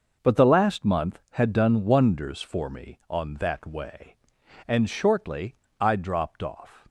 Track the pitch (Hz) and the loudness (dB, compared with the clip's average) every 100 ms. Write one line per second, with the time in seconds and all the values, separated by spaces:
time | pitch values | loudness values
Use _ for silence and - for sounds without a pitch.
0 | _ _ 127 117 127 165 208 - 104 87 | _ _ 0 4 6 6 2 0 0 0
1 | 82 - _ - 117 104 113 113 98 135 | -2 -6 _ -2 0 2 2 2 2 4
2 | 123 78 69 67 - 92 71 65 69 64 | 4 0 -6 -10 -8 -6 -6 -10 -16 -20
3 | _ 85 78 73 87 78 80 76 65 - | _ -6 -6 -6 -6 -6 -10 -12 -12 -14
4 | - _ _ _ _ - - 120 110 - | -20 _ _ _ _ -20 -2 0 0 0
5 | 202 214 - 73 101 _ _ _ 104 107 | 0 0 -4 -8 -8 _ _ _ 0 0
6 | 90 87 78 _ 78 - - - _ | -2 -4 -4 _ -10 -10 -20 -20 _